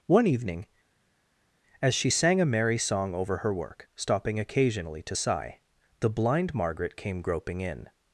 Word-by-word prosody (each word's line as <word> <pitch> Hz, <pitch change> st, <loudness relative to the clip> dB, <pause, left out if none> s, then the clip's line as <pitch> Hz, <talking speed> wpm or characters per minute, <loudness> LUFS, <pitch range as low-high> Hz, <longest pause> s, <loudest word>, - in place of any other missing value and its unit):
One 205 Hz, +8 st, +7 dB
evening, 115 Hz, -, 0 dB, 1.2 s
as 130 Hz, -2 st, +4 dB
she 130 Hz, -, +2 dB
sang 170 Hz, +8 st, +5 dB
a 180 Hz, -, +5 dB
merry 115 Hz, -3 st, +2 dB
song 95 Hz, -5 st, 0 dB
over 95 Hz, +1 st, -2 dB
her 105 Hz, +2 st, -1 dB
work, 85 Hz, -, -9 dB
stopping 110 Hz, 0 st, -1 dB
occasionally 105 Hz, -, 0 dB
to -, -, -6 dB
sigh, -, -, -2 dB, 0.4 s
the 115 Hz, -, +2 dB
blind 120 Hz, +12 st, +1 dB
Margaret 85 Hz, 0 st, -3 dB
came 95 Hz, -4 st, -6 dB
groping 90 Hz, +2 st, -4 dB
in. 90 Hz, -9 st, -7 dB
110 Hz, 155 wpm, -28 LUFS, 90-130 Hz, 1.2 s, One